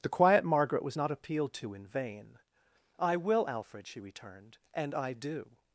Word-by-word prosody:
The - - -2
quiet 185 +3 +7
Margaret 150 -3 +3
was 140 +1 -6
not 150 0 -1
appealed 150 0 -3
to 110 -5 -8
in 100 0 -15
vain. 105 -1 -8 0.6
"I 175 -1 +3
will, 220 +5 +2
Alfred," 110 -2 -8
she - - -12
returned, 100 +1 -17
"and 150 -3 -4
I 130 -1 -3
do. 145 +3 -8
140 Hz, 180 wpm, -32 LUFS, 105-160 Hz, 0.6 s, quiet